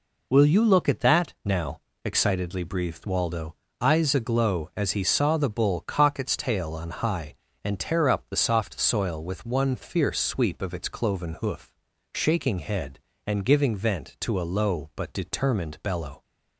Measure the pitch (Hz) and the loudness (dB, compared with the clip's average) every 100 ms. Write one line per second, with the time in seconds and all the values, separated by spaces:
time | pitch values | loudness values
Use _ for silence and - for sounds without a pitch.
0 | _ _ _ 135 147 185 226 190 - - | _ _ _ 6 8 6 6 4 4 2
1 | 123 160 175 - 101 92 78 - _ _ | 4 4 0 -6 -2 0 -2 -8 _ _
2 | 110 - 107 95 87 92 82 92 87 - | -4 0 0 0 -2 -4 -4 -2 -2 -4
3 | 104 92 87 82 80 - _ _ 127 160 | -4 -2 -2 -4 -6 -10 _ _ 2 2
4 | 156 135 113 117 113 90 78 - 104 104 | 2 0 0 2 2 0 -4 -4 -2 -2
5 | 92 - 147 160 135 107 107 87 - - | -2 0 0 2 0 0 0 0 -4 2
6 | 147 143 131 - - 104 80 80 82 - | 2 2 -6 -4 -2 -2 -2 -6 -6 -4
7 | 113 90 80 - _ _ 104 101 - 165 | -2 -2 -6 -14 _ _ -4 -4 -2 0
8 | 147 101 _ 98 - 113 - - - 113 | 2 0 _ -4 0 0 -2 -4 -2 0
9 | 95 80 82 92 117 127 135 123 - 170 | -2 -4 -6 -6 -2 0 0 -2 -4 0
10 | 120 - - - 113 - 92 87 - - | 0 0 -4 0 0 0 -6 -6 -8 -2
11 | 110 95 85 80 107 85 - _ _ _ | -2 0 -4 -4 -4 -4 -12 _ _ _
12 | _ - - 165 - 92 - 101 71 - | _ -2 0 2 0 -2 -2 -4 -4 -10
13 | _ _ - 104 98 143 139 101 110 90 | _ _ -4 -2 2 2 2 0 -2 -2
14 | 71 - - 98 85 98 107 85 69 - | -6 -8 -4 -2 0 0 0 -2 -6 -8
15 | 85 - 90 - 139 110 80 - 101 90 | -6 -6 -6 -2 0 0 -2 -6 -4 -4
16 | 76 69 _ _ _ | -6 -12 _ _ _